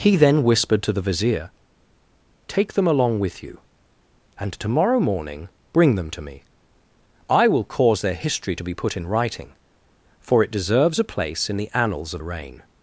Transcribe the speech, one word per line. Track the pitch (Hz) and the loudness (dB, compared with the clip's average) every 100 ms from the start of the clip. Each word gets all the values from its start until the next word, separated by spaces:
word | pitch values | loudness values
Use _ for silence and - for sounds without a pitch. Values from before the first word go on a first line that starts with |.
He | 202 | 4
then | 185 143 151 | 6 6 6
whispered | 117 113 - 107 | 4 2 2 0
to | - | 0
the | 98 | -2
vizier, | 95 85 110 92 80 _ _ _ _ _ _ _ _ _ - | -2 0 0 -2 -6 _ _ _ _ _ _ _ _ _ -6
"Take | - 208 | -4 -2
them | - 185 | 0 2
along | 143 123 107 | 2 2 0
with | 95 - | -2 -6
you, | 67 - _ _ _ _ _ _ _ - | -16 -18 _ _ _ _ _ _ _ -8
and | 98 | -8
tomorrow | - 107 131 202 254 | -6 -2 0 2 2
morning | 135 92 76 73 87 _ _ | 0 -2 -6 -12 -14 _ _
bring | 160 165 | 2 4
them | 98 80 | 2 -2
to | 80 | -10
me; | 73 67 _ _ _ _ _ _ _ _ - | -12 -16 _ _ _ _ _ _ _ _ 0
I | 143 233 | 2 4
will | 143 104 - | 2 -2 2
cause | 123 104 | 2 4
their | 98 | -2
history | 87 151 - - | -4 -6 -4 -6
to | 85 | -6
be | 90 | -6
put | 87 90 - | -4 -4 -4
in | |
writing, | 85 110 117 - 69 _ _ _ _ _ _ _ | -4 -2 -2 -6 -16 _ _ _ _ _ _ _
for | - 123 | 2 2
it | 101 | 2
deserves | 107 87 117 160 160 | -2 0 2 2 0
a | 220 | -4
place | - 80 82 - | -4 -6 -4 -4
in | 101 | -4
the | 104 | -4
annals | 123 113 78 82 | -2 -2 -2 -8
of | 85 | -8
reign." | 82 85 71 64 _ _ | -8 -10 -10 -18 _ _